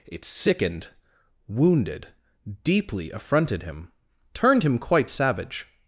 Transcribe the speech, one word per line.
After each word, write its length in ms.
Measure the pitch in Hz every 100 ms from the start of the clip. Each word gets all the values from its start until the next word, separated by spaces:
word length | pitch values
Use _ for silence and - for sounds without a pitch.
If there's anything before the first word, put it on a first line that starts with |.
| -
It 180 | 82
sickened, 600 | - - 170 180 92 82 - _ _ _ _ _ -
wounded, 600 | 107 170 165 101 78 - _ _ _ - 101
deeply 480 | - 202 196 101 80
affronted 500 | - - 147 160 90
him; 300 | 85 73 87 _ _ _ _
turned 300 | - 247 269
him 160 | 151 120
quite 320 | - 170 -
savage. 580 | - 135 95 - - - _